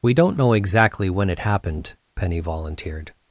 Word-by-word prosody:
"We 120 +1 +4
don't 170 +2 +4
know 125 -4 +4
exactly 105 -1 +3
when 100 +1 0
it 85 - -4
happened," 95 -7 -3 0.2
Penny 85 -2 -3
volunteered. 80 -1 -8
95 Hz, 165 wpm, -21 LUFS, 85-110 Hz, 0.2 s, We